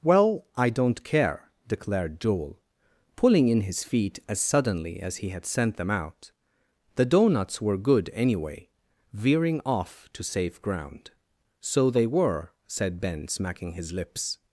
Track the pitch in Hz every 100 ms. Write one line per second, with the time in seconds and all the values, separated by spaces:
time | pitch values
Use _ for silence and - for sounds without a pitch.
0 | 156 185 214 214 _ - 123 117 123 120
1 | - 151 104 71 _ _ - 107 - 98
2 | 82 78 113 95 71 - _ _ _ _
3 | _ - 254 196 123 113 98 87 - 120
4 | 101 - - 104 - 143 127 90 82 87
5 | 92 - 98 95 - - 113 104 90 101
6 | 78 - - _ _ _ _ _ _ -
7 | 127 175 220 135 95 - 104 98 113 127
8 | 82 98 127 98 78 - - _ _ _
9 | _ 104 123 156 165 160 135 127 - -
10 | - - - 98 87 - 104 92 71 -
11 | - _ _ _ _ _ - 143 131 120
12 | 117 156 156 80 82 _ _ - 98 87
13 | 92 78 - - 92 87 90 85 82 90
14 | 85 - - - _